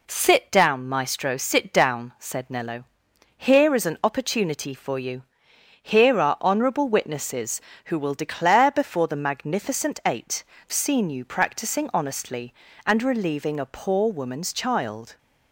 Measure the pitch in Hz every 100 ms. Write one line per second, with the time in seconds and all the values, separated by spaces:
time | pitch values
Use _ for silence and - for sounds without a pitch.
0 | - - - 359 _ 196 165 131 127 135
1 | 131 - 143 127 - 277 - 185 139 120
2 | 120 _ - 135 127 123 117 117 - _
3 | _ _ _ _ - 269 302 254 175 156
4 | 214 - - 233 180 147 143 131 - 135
5 | 127 127 - _ _ _ _ _ - 214
6 | 247 226 147 - 185 208 254 262 277 208
7 | - 147 - 127 110 - - - - 165
8 | 143 143 151 - 170 208 269 285 277 170
9 | 160 147 143 143 151 190 - 262 302 -
10 | 185 123 - - - - _ - - 277
11 | 180 131 123 - - - 226 - 302 180
12 | 139 - - 123 120 _ - - - 220
13 | 254 233 175 147 156 151 131 - - 190
14 | 220 170 127 127 180 - 254 226 120 107
15 | 117 - _ _ _